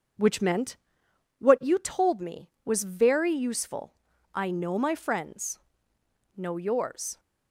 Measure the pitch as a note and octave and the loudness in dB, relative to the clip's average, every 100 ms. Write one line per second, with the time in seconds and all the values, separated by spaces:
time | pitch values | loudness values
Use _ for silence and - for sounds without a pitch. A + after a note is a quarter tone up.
0 | _ - G#3 - F#3+ F3 B3+ - _ _ | _ 2 2 4 0 0 -4 -10 _ _
1 | _ _ _ _ B3+ C4 B3+ F#4 - - | _ _ _ _ 6 6 4 -2 -2 0
2 | F#4 A3 F3 - - _ - G#3+ G3+ F3+ | 0 0 -6 -12 -20 _ -4 -4 -4 4
3 | A#3 C#4+ E4+ D4+ B3 A3+ - - - _ | 4 4 2 0 -2 -4 -6 -10 -12 _
4 | _ _ _ F#3+ F#3+ F3+ F3 F#3+ C#4+ D#4+ | _ _ _ -6 -4 -2 -2 0 0 -2
5 | - G#3 D#3 - - - _ _ _ _ | -2 -2 -4 -10 -10 -10 _ _ _ _
6 | _ _ _ G3 F3+ F3 F#3 B3 D#3 - | _ _ _ -8 -6 -4 -2 -2 -2 -6
7 | - - _ _ _ | -10 -10 _ _ _